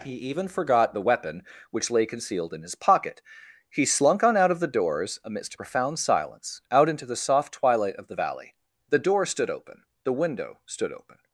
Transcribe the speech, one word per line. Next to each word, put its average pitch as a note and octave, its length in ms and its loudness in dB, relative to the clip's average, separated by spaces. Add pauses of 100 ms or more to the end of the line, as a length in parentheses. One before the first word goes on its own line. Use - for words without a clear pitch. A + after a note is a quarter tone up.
He C3+ 100 -10
even C#3+ 340 -6
forgot C3 460 4
the G#2 80 -2
weapon F#2 420 0 (280)
which A2+ 200 -4
lay A2+ 140 4
concealed G2 480 -6
in D#2+ 80 -12
his F2 140 -12
pocket. - 460 2 (480)
He C#3+ 160 0
slunk D#3 380 2
on A3+ 120 4
out F#3 160 4
of E3+ 80 -2
the F3 80 0
doors F#2 560 -2
amidst - 320 -10
a - 20 -20
profound C3+ 440 -4
silence, D2+ 640 -2 (100)
out D3 180 6
into D3 160 -6
the A#2+ 120 -6
soft C#3+ 360 0
twilight A2+ 440 2
of F#2+ 100 -16
the G2 80 -14
valley. D2+ 420 -6 (340)
The D3 100 4
door F#3+ 260 2
stood - 240 -4
open; - 360 -12 (180)
the C3 100 -2
window B2 520 -4
stood E2 280 -6
open. - 240 -20 (160)